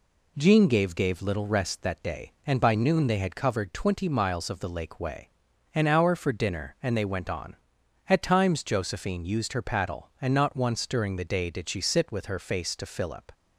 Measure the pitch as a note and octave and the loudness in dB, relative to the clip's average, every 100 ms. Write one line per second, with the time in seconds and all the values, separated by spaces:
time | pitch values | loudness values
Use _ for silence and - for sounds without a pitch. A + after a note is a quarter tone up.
0 | _ _ _ D3 D#3+ A3 F#3 A2+ G2 E2+ | _ _ _ 2 8 8 8 4 2 0
1 | F#2+ F2+ G2 G2+ G2+ G#2 F2+ - F#2+ - | 0 0 -2 -4 0 0 0 -4 -4 -4
2 | F2+ D2+ - _ - C3 A#2+ A2 B2 E3 | -8 -8 -12 _ -2 2 4 4 2 2
3 | C3+ G#2 F#2 - C3+ A2+ G2+ - G3+ G3 | 2 0 -2 -2 -2 -2 -6 -2 -2 0
4 | F#3 C3 F#2+ F2 - F2+ F#2 F2 D#2+ - | -2 0 0 -2 -6 -8 -6 -6 -8 -6
5 | E2 - - _ _ _ _ D#3 D3+ D#3 | -8 -8 -16 _ _ _ _ 0 2 4
6 | F3 F3 C#3+ A2+ G#2+ E2 C#2 - C3 A2+ | 4 2 -2 0 -2 -2 -10 -8 -2 0
7 | G2+ F#2+ F2+ E2 - - _ _ _ _ | 0 -4 -4 -8 -10 -18 _ _ _ _
8 | - F#3+ - F#3 F#3+ D#3+ - G#2 F2+ G2+ | 2 2 4 4 4 2 0 -2 -2 -6
9 | G2+ F2+ E2+ A2 A2 B2 - G#2+ F2+ - | -6 -6 -2 -2 -2 -4 -2 0 -2 -4
10 | - _ C3 C#3 C#3+ C3 B2 A2+ - B2+ | -14 _ 0 2 2 0 -2 -2 -2 -2
11 | G2+ F#2 F2 F#2+ F2 F2+ E2+ G2 - E3+ | -2 -4 -2 -2 -2 -6 -6 -4 0 0
12 | D#3+ G2+ - F#2 - F#2+ E2+ - - - | 0 -6 -6 -8 -4 -4 -4 -8 -10 -6
13 | F2 B1 - _ _ | -6 -6 -16 _ _